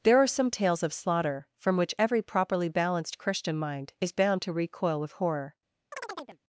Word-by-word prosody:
There 225 +3 +8
are 270 0 +8
some 260 0 +2
tales 185 -8 +1
of 165 -3 -1
slaughter 150 -6 -1
from 190 -1 +1
which 175 -2 +1
every 225 +1 +3
properly 185 -4 0
balanced 170 -1 -1
Christian 185 -5 -2
mind 145 -3 -5
is 185 -2 -1
bound 195 0 +2
to 180 - -4
recoil 170 -1 -2
with 150 0 -6
horror. 150 -6 -3
175 Hz, 175 wpm, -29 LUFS, 160-195 Hz, -, There